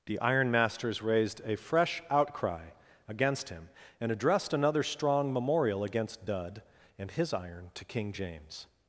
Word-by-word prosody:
The 105 -1 -4
ironmasters 115 -3 +3
raised 110 0 +1
a 110 -1 -1
fresh 170 +7 +1
outcry 140 - 0 0.4
against 135 +5 0
him, 85 -2 -14 0.3
and 115 -1 -2
addressed 140 - +2
another 150 0 +3
strong 145 -2 +1
memorial 125 -6 +1
against 110 0 -4
Dud 100 +1 -6 0.4
and 95 0 -9
his 165 - -2
iron 90 -1 -7
to - - -11
King 105 -4 -5
James. 80 -6 -10
115 Hz, 140 wpm, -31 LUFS, 100-140 Hz, 0.4 s, ironmasters